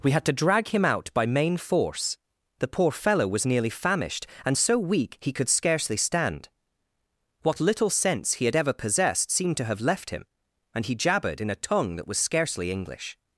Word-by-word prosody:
We 140 - +4
had 160 - +1
to 155 - +3
drag 195 +11 +2
him 210 -4 +2
out - - 0
by - - +2
main 145 +9 +1
force. 165 - -1 0.4
The - - -1
poor 175 -5 +1
fellow 210 - +1
was 105 +5 -1
nearly 125 -3 +1
famished 105 - -2 0.2
and 135 +1 +1
so 235 - +4
weak 205 -1 -2
he 140 - -4
could 135 -2 -3
scarcely 160 -9 +3
stand. 105 - 0 0.9
What 160 -1 0
little 215 +5 +2
sense 185 -1 +2
he 125 - -3
had 115 - +1
ever 150 -5 +2
possessed 115 - +1
seemed 180 -5 +1
to 130 - -3
have 110 -2 -4
left 170 +9 -1
him, - - -9 0.5
and 115 - -3
he 125 - -3
jabbered 175 - 0
in 105 -1 -3
a 100 - -8
tongue 195 - -1
that 90 - -10
was 105 -1 -2
scarcely 135 - 0
English. 95 -2 -8
150 Hz, 195 wpm, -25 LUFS, 115-180 Hz, 0.9 s, We